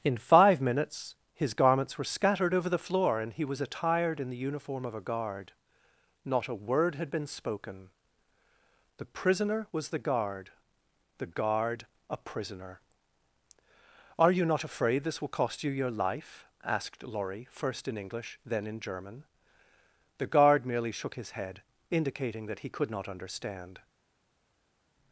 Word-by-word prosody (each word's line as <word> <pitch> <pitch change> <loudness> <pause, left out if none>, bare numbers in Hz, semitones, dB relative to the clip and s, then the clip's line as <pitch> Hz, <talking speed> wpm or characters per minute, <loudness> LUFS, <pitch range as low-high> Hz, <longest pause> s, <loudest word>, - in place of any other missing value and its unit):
In 140 -5 +2
five 165 - +9
minutes 135 +3 -1 0.2
his - - -1
garments 130 +1 +5
were - - -4
scattered 195 -3 +2
over 180 0 +1
the 175 -1 +1
floor 180 -8 +2
and 110 +1 -5
he 155 +6 -3
was 140 0 -5
attired 165 +3 0
in 135 -2 -4
the 125 0 -7
uniform 140 -1 -5
of 120 -3 -6
a 110 - -7
guard. 105 -3 -5 0.7
Not 130 -2 0
a 125 - -5
word 130 - +1
had 155 -1 -6
been 155 -3 -3
spoken. 95 -6 -8 1.1
The - - -9
prisoner 210 +3 +1
was 155 -3 -4
the 155 - -3
guard, 100 - -2 0.7
the - - -5
guard 110 +5 -1 0.2
a - - -3
prisoner. 95 -2 -10 1.4
"Are 165 +2 +8
you 180 -2 +2
not 160 -1 +2
afraid 135 -2 0
this 160 -1 -3
will 145 - -6
cost 125 +5 -1
you 145 - +1
your 135 -2 -1
life?" 95 -4 -4 0.2
asked - - -3
Lorry, 100 +3 -6
first 135 -5 -4
in 125 -5 -4
English, 115 +5 -8
then 110 -3 -2
in 110 +1 -7
German. 100 - -9 0.9
The - - -3
guard 145 -2 +8
merely 120 -3 -2
shook - - -6
his - - -9
head, 95 0 -8 0.3
indicating 135 -9 -2
that 105 -2 -7
he - - -8
could - - -2
not 100 -2 -6
understand. 95 0 -9
125 Hz, 155 wpm, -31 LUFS, 110-155 Hz, 1.4 s, five